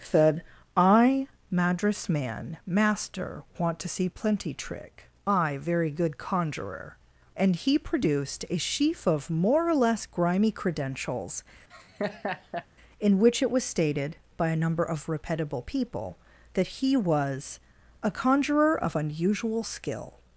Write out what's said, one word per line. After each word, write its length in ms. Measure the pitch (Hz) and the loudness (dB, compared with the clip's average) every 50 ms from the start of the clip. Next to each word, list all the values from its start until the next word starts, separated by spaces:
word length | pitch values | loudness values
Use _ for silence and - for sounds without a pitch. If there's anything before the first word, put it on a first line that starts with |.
| - | -4
said, 400 | - - 160 156 156 151 170 - - - - - _ _ | 4 4 6 6 6 4 2 -8 -14 -20 -20 -20 _ _
"I 520 | 185 180 185 202 226 233 254 269 269 269 - - _ _ _ | 4 6 8 8 8 8 6 4 2 -2 -6 -12 _ _ _
Madras 580 | 180 180 175 180 180 175 208 208 202 - - | 0 0 2 2 0 0 0 -2 -2 -2 -2
man, 500 | - 160 147 135 120 110 - - - 160 - _ | -2 0 0 0 -4 -6 -6 -8 -10 -12 -12 _
master 800 | 190 165 208 214 214 208 - - - - 190 - - - 143 - _ _ | -2 0 2 2 2 0 -2 -6 -10 -8 -8 -8 -8 -10 -12 -16 _ _
want 200 | - 170 170 160 - | -2 -2 -2 -2 -4
to 100 | - 170 | -8 -10
see 200 | - - 185 180 | -4 -4 -4 -4
plenty 440 | _ - - 214 214 196 - 165 - | _ -4 -2 -2 0 0 -2 -8 -8
trick, 560 | - - - - - - - _ - - - _ _ _ | -8 -10 -10 -10 -10 -12 -16 _ -20 -20 -20 _ _ _
I 300 | 196 202 185 165 147 143 | 0 2 2 2 0 -2
very 340 | 139 143 165 170 170 165 156 | -4 -2 -2 0 0 0 0
good 260 | 143 156 170 160 160 | 0 0 -2 -2 -2
conjurer," 800 | - - - 202 180 170 151 - - - 98 90 - - - - _ _ _ _ _ _ _ _ | -6 -6 -4 -2 -2 -2 -2 -4 -6 -8 -8 -10 -10 -12 -14 -18 _ _ _ _ _ _ _ _
and 200 | - 190 190 175 | 0 2 2 2
he 220 | 165 - 269 277 | 2 0 0 0
produced 680 | 311 - - - 277 214 165 143 147 143 - - - - - | 0 0 -2 -2 0 2 2 2 0 -2 -4 -8 -10 -6 -4
a 80 | - | -4
sheaf 500 | 160 - - - - 285 311 339 - - | -4 -2 -4 -2 0 0 0 0 0 0
of 220 | 190 160 147 - - | 0 0 0 -2 -4
more 380 | 165 160 175 208 269 320 339 339 | -2 0 2 4 4 2 2 2
or 60 | 330 | 2
less 300 | 285 240 226 233 - - | 4 4 2 2 -2 -6
grimy 460 | - - 175 170 170 180 190 214 220 | -8 -2 0 0 2 2 2 2 0
credentials, 920 | - - - 190 151 160 139 135 135 - - - 131 117 92 - - - - - - - - _ - - - - - - 208 185 - - - 202 180 - - _ - 170 - _ _ - - - - _ | 0 -2 -4 -4 -2 -2 -4 -6 -6 -8 -6 -6 -6 -6 -6 -8 -10 -14 -14 -16 -20 -20 -20 _ -20 -20 -20 -20 -6 -6 -6 -6 -6 -6 -8 -8 -8 -8 -10 _ -10 -10 -10 _ _ -20 -20 -20 -10 _
in 180 | 214 208 196 190 | 4 4 6 8
which 240 | 214 240 233 - | 6 6 6 4
it 80 | 277 226 | 0 2
was 140 | 233 262 - | 2 0 -2
stated, 520 | - - - 165 151 143 147 139 151 170 - _ _ _ | -2 -2 0 0 0 0 -2 -4 -6 -8 -14 _ _ _
by 120 | - 165 160 | -2 -2 0
a 80 | 160 | 2
number 260 | 160 165 165 165 160 | 0 0 0 0 0
of 260 | 170 - 165 147 - - | 0 -2 -2 -6 -4 -6
reputable 540 | 160 147 - - 165 156 160 147 156 123 | -6 -6 -4 -4 -4 -4 -4 -4 -6 -8
people, 560 | - - - 269 247 - - 196 214 - 160 - - - - - - - | -6 -6 -4 -4 -4 -4 -6 -8 -8 -8 -12 -14 -20 -20 -20 -20 -20 -4
that 140 | - 196 180 | -2 -2 -2
he 300 | - - - 269 262 269 | -2 -2 -4 0 2 2
was 600 | 269 196 175 156 147 139 139 135 135 - - - - _ _ _ _ _ - _ _ | 2 2 2 2 2 2 -2 -4 -8 -10 -14 -18 -18 _ _ _ _ _ -20 _ _
a 80 | - 214 | -6 -4
conjurer 680 | - - - 254 269 285 277 - 294 294 302 311 320 | -4 0 2 4 4 4 2 2 4 4 4 4 2
of 180 | - - 165 - | 0 -2 -2 -2
unusual 680 | 156 151 151 151 160 170 196 214 - - 220 220 226 | -2 -2 -2 -4 0 0 0 0 0 -2 -2 -2 -4
skill. 520 | 220 - - - - 151 113 113 - - - - _ _ _ | -4 -6 -10 -8 -6 -6 -6 -6 -10 -14 -16 -20 _ _ _